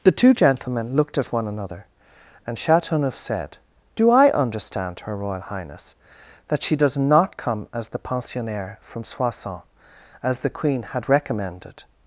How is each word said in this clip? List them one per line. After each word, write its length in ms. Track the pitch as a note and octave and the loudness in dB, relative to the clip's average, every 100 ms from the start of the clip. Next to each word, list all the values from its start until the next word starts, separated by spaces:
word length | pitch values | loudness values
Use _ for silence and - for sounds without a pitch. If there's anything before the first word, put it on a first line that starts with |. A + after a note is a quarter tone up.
The 80 | F#3+ | 4
two 220 | - B3+ | 6 6
gentlemen 640 | B3 D#3 C3 - B2 A2+ C3+ | 6 4 2 -2 -4 0 0
looked 220 | D3 - | 0 -2
at 140 | B2 | -2
one 140 | A#2 A2 | -2 -2
another, 400 | G#2 G2 F2 - _ _ - - - - | -6 -8 -10 -16 _ _ -20 -20 -14 -8
and 120 | A#2 | -4
Chateauneuf 580 | - E3 - D#3 C#3 - | 2 2 2 0 0 -2
said, 420 | - G#2 D2 - _ _ _ - | -4 -4 -6 -14 _ _ _ 2
"Do 140 | A3+ | 4
I 200 | B3 C#4+ | 8 6
understand 720 | - B2 G#2+ - - F#2 F2 | 4 0 -2 -4 -4 -4 -6
her 160 | - G2+ | -8 -6
Royal 260 | G2+ F#2+ | -4 -6
Highness 520 | F2+ G2 D#2+ D2 - - _ - - - - | -6 -8 -8 -10 -12 -12 _ -20 -20 -20 -6
that 140 | D3+ | -2
she 120 | - | 0
does 220 | C#3+ C#3+ C#3 | 2 2 2
not 400 | C#3 D3+ F#3 - | 4 4 4 -4
come 320 | - G#2+ F2 | -4 -4 -6
as 160 | A#2 A2+ | -6 -6
the 80 | - | -8
pensionnaire 800 | - B2+ - B2+ A2+ G#2 F#2+ G#2 | -6 -6 -4 -6 -4 -4 -6 -12
from 240 | - A2+ | -12 -10
Soissons, 600 | A#2 - B2 - G#2 F2 _ _ _ - - - | -8 -2 -2 -2 -8 -10 _ _ _ -20 -20 -6
as 180 | B2+ B2+ | -4 -2
the 100 | C3 | -4
Queen 340 | - D3+ C3 | -2 -2 -2
had 260 | A2+ B2+ - | -4 -6 2
recommended?" 760 | C#3+ - A2 F#2+ F2+ - - - _ | 2 2 -4 -4 -8 -16 -20 -20 _